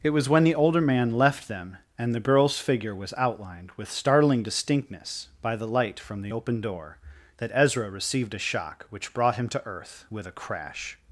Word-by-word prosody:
It 150 - +3
was 150 -2 +1
when 160 +2 +7
the 165 0 +5
older 160 +3 +4
man 125 -6 +2
left 140 +4 +3
them 95 -4 -10 0.2
and 120 0 -2
the - - -2
girl's 140 +3 +4
figure 110 -8 -2
was 95 0 -10
outlined 100 -8 -4
with 105 -3 -11
startling 140 -3 +4
distinctness 110 - -3 0.2
by 115 - -1
the 115 0 -7
light 115 -4 -1
from 100 -2 -10
the 100 +2 -8
open 115 +1 -4
door, 85 -9 -9 0.4
that 115 -1 -6
Ezra 130 -6 +3
received 105 +4 -3
a - - -7
shock - - -4
which - - -10
brought 120 0 +3
him 120 -1 -4
to - - -6
earth - - -13
with 105 -3 -10
a 95 - -13
crash. - - -9
120 Hz, 200 wpm, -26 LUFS, 105-140 Hz, 0.4 s, when